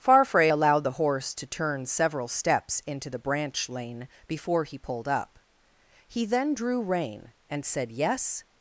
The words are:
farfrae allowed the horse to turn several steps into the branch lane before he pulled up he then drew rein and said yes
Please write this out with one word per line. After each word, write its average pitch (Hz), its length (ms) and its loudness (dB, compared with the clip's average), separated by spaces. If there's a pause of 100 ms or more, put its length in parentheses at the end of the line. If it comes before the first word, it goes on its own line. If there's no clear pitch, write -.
farfrae 254 480 6
allowed 151 380 4
the 139 180 -4
horse 139 320 0
to - 140 -10
turn 143 400 -4
several 151 400 0
steps - 540 0
into 139 280 -8
the 127 80 -8
branch 139 500 -2
lane 120 400 -8 (200)
before 165 360 0
he 147 140 -10
pulled 120 320 -6
up 135 300 -2 (680)
he 233 200 -4
then 254 260 0
drew 240 300 -2
rein 156 500 -4 (160)
and 147 160 -6
said 123 260 -4
yes 156 520 -2 (180)